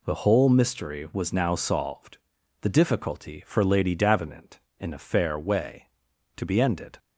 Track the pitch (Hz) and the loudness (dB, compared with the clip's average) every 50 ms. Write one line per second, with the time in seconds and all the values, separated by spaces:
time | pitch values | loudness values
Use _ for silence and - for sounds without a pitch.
0 | _ - 87 - - 104 110 127 135 135 127 127 123 123 - - - 76 73 73 | _ -4 -6 0 2 4 4 6 6 6 4 4 4 2 -2 -8 -8 -8 -8 -10
1 | 73 78 - 98 90 - - 92 87 87 87 85 - - 90 76 69 71 69 _ | -10 -6 -4 -4 -4 -2 -2 -2 0 0 0 -2 0 -2 -2 -2 -2 -6 -10 _
2 | _ - - _ _ _ _ _ _ _ _ _ - 98 92 147 170 - 120 - | _ -20 -20 _ _ _ _ _ _ _ _ _ -4 2 2 2 2 2 0 -2
3 | - 82 76 - - 82 78 78 - - - 110 101 95 98 98 90 92 90 82 | -2 -6 -8 -6 -10 -14 -14 -14 -16 -4 0 2 2 4 4 2 2 0 0 2
4 | 101 104 107 92 87 78 73 73 - _ - _ _ _ _ _ - 85 76 71 | 4 2 4 2 0 -8 -12 -16 -20 _ -20 _ _ _ _ _ -10 -10 -10 -10
5 | - - - 104 87 80 78 76 78 92 104 92 71 57 - - _ _ _ _ | -8 -2 0 0 2 0 -2 -4 -2 -2 -2 -2 -2 -6 -14 -18 _ _ _ _
6 | _ _ _ _ _ _ _ - - 85 92 110 131 135 95 80 - - - - | _ _ _ _ _ _ _ -10 -4 -2 0 2 2 2 0 -4 -8 -16 -18 -20
7 | _ _ _ | _ _ _